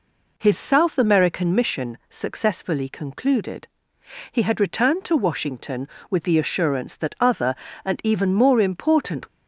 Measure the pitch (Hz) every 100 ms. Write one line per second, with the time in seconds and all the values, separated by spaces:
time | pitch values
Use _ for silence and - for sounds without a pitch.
0 | _ _ _ _ 208 190 - 214 226 -
1 | 214 202 180 - 175 196 240 - 123 113
2 | _ - - - 214 - - 147 135 -
3 | 143 - 269 262 - 92 - _ _ _
4 | _ - - - 196 226 196 - 254 349
5 | - 311 196 143 151 127 - 127 139 -
6 | - 180 180 160 147 - 160 139 - -
7 | 151 - 247 - 123 131 - - - -
8 | 220 208 190 190 262 240 190 180 - 311
9 | - 151 - _